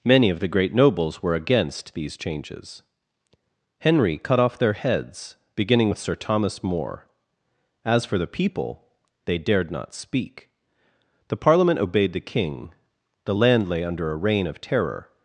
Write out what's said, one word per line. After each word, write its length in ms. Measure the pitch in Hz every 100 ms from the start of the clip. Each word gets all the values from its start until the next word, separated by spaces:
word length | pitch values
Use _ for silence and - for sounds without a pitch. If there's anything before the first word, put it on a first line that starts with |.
Many 280 | 120 131 110
of 80 | 85
the 80 | 92
great 260 | 95 92
nobles 480 | 113 143 85 80 -
were 140 | 90
against 580 | 82 80 123 78 - -
these 240 | - 73 -
changes; 640 | 95 76 67 50 - - _ _ _ _ _ _ _ _ _ _
Henry 380 | 156 165 101 76
cut 220 | - 123
off 180 | 123 -
their 140 | 117
heads, 640 | 104 135 92 60 - - - _ -
beginning 340 | 104 120 110
with 100 | 98
Sir 180 | -
Thomas 480 | 85 - 107 101 -
More. 440 | 98 87 58 50 _ _ _ _ _ _ _ _
As 220 | 113 117
for 140 | - 95
the 80 | 82
people, 580 | - 190 - 62 - _ _ _ _
they 140 | - 87
dared 320 | 80 101 82
not 240 | 76 -
speak. 560 | - - 131 - - _ _ _ _ _ _ _ _ _
The 80 | 110
Parliament 420 | 151 170 180 170
obeyed 340 | 95 101 98
the 80 | 87
king. 540 | - 127 85 65 60 _ _ _ _ _
The 100 | -
land 360 | 98 120 120 92
lay 160 | 85 85
under 260 | 85 80
a 60 | 78
reign 300 | 101 107 87
of 120 | 76
terror. 480 | - 127 80 50 - _